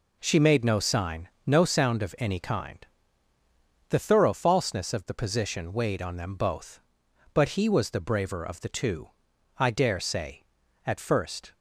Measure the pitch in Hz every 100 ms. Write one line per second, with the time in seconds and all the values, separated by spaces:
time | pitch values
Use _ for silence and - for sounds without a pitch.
0 | _ _ - 170 151 147 117 107 - 120
1 | 87 80 87 _ - 147 180 - 131 117
2 | 98 - 113 92 - 104 73 - - _
3 | _ _ _ _ _ _ _ _ _ 135
4 | - 214 143 95 170 185 - 101 87 113
5 | - - 110 113 104 - 85 107 113 95
6 | 90 87 87 95 104 78 - - _ _
7 | _ _ _ - 143 - 220 185 110 101
8 | 80 107 95 90 85 90 - - 123 80
9 | - _ _ _ _ - 127 110 127 92
10 | - 98 73 - _ _ _ _ - -
11 | - 139 - - - _